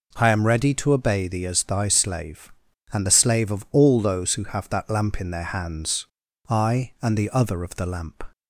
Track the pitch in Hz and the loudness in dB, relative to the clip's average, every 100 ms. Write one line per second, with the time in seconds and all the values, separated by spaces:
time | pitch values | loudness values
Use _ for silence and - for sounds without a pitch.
0 | _ - 117 107 110 117 139 139 147 139 | _ 0 2 4 4 2 2 0 2 2
1 | 123 101 90 90 90 90 - 98 101 - | 2 -2 -2 -6 -2 -4 -2 -2 2 0
2 | 104 85 80 78 - - _ _ - 107 | 0 -6 -10 -14 -20 -20 _ _ -6 -4
3 | 95 - 123 113 104 101 - 143 143 120 | 2 4 4 2 0 -4 0 6 6 6
4 | 104 92 92 - 98 104 - 101 - 107 | 2 0 -2 -4 -4 -8 -4 -6 -2 -2
5 | 104 - 92 85 85 98 87 80 80 - | 0 -2 -4 -6 -6 -6 -6 -8 -6 -6
6 | - _ _ _ - 113 110 123 127 _ | -8 _ _ _ -2 0 2 0 -4 _
7 | 120 107 104 131 117 90 87 - 90 90 | -2 0 0 0 0 -2 -6 -6 -6 -6
8 | 82 - - _ | -10 -10 -14 _